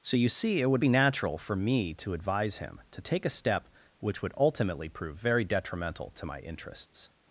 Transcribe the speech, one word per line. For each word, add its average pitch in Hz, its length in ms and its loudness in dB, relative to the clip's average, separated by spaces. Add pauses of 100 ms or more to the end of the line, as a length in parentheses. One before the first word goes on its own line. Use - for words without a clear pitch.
So - 160 2
you 120 120 6
see 196 320 2
it 127 80 4
would 131 140 4
be 139 80 6
natural 127 480 4
for - 180 -4
me 98 400 0
to 98 180 -4
advise 98 440 -2
him - 240 -12 (100)
to - 100 -12
take 180 240 -2
a - 40 0
step 104 400 0 (300)
which 104 220 -2
would 92 160 -4
ultimately 92 520 2
prove 80 280 -8
very 120 280 2
detrimental 87 640 -4
to - 140 -12
my 69 140 -8
interests. - 720 -12 (220)